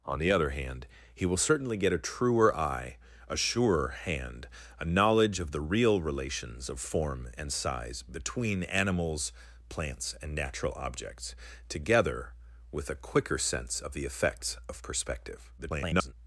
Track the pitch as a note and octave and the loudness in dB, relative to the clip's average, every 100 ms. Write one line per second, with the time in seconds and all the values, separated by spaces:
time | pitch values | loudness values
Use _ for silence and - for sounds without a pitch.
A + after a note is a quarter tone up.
0 | - C#2 E2 F#2+ D2 C#2 C2 B1+ - - | -4 0 4 4 4 0 -6 -8 -14 -18
1 | - - F2+ F2+ - D3+ C3 G#2+ F#2 F2 | -20 -2 0 2 4 2 2 2 2 2
2 | - - B2 A#2 A2 - D#2 B1+ B1 - | -2 0 4 6 6 6 -2 -2 -6 -12
3 | - - - - - A#2 A#2+ E2 B1+ - | -20 -20 -6 -2 0 4 6 6 2 -4
4 | F#2+ D2 B1 A#1+ - - - - E2 F2+ | -4 -4 -4 -10 -14 -16 -20 -6 2 4
5 | G#2+ A2 A2 F#2 D#2 D2 D2+ G#2+ A#2+ G2+ | 6 6 6 2 -4 -4 0 4 6 4
6 | D#2 C#2 C2+ - A#1+ A1+ B1+ C2 - F2 | 2 -2 -4 -6 -8 -10 -8 -8 -2 0
7 | D2+ B1+ A#1+ - D2 - - B1+ A#1+ A#1 | 0 -4 -8 -8 -6 -4 -2 -4 -6 -10
8 | - - - B2+ A#2 F#2+ E2+ F#2+ G2 F2+ | -12 -8 -6 -2 0 0 0 2 2 2
9 | E2 D2+ - - - - - - D2+ A#1+ | 0 -2 -4 -8 -20 -20 -10 -4 -4 -4
10 | - - D2 D2 C#2+ - C2+ C#2+ C2 B1 | -8 -8 -6 -4 -4 -2 -4 -2 -6 -6
11 | - - - - - - - E2+ D2+ A#2 | -10 -10 -12 -12 -16 -16 -8 -6 4 4
12 | D#2+ A#1+ - - - - - D2 C#2+ C2 | 4 -2 -8 -14 -18 -20 -8 -6 -6 -8
13 | - D3 - C#2 - C#2+ A#1 - C#2 C#2+ | 0 0 2 -2 0 -2 -4 -6 -6 -6
14 | C2+ - - - - - - - - - | -6 0 0 0 -8 -8 -12 -12 -6 -6
15 | - - - - - - - D#2 E2 F2+ | -4 -8 -8 -14 -16 -12 -6 -4 2 2
16 | C2 - | 2 -10